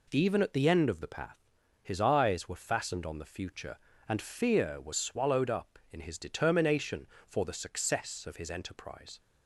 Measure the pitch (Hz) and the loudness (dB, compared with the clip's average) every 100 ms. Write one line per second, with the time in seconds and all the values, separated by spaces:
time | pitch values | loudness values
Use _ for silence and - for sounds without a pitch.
0 | _ 135 190 202 190 139 143 180 139 87 | _ 2 4 4 2 4 6 6 4 0
1 | - - 62 - _ _ _ _ - 92 | -6 -10 -10 -14 _ _ _ _ -8 2
2 | 110 147 120 87 - 98 - 113 - 90 | 4 6 4 2 -4 -12 -2 -2 -2 -4
3 | 82 78 76 - 92 - 67 - _ _ | -4 -8 -8 -8 -8 -8 -12 -12 _ _
4 | - 110 - - 240 208 87 71 69 76 | -4 -4 -4 -2 4 4 2 -4 -6 -6
5 | - 120 139 131 123 107 - - _ 80 | -4 -2 2 2 2 -2 -6 -20 _ -12
6 | 78 82 85 - 156 170 156 147 - 82 | -10 -10 -8 0 4 4 4 2 -2 -8
7 | - - - - 87 - - - - 135 | -8 -20 -6 -2 -2 -6 -8 -4 -2 -2
8 | - - - - 82 85 - - - - | -4 -12 -12 -10 -8 -8 -8 -12 -14 -14
9 | - - _ _ | -16 -20 _ _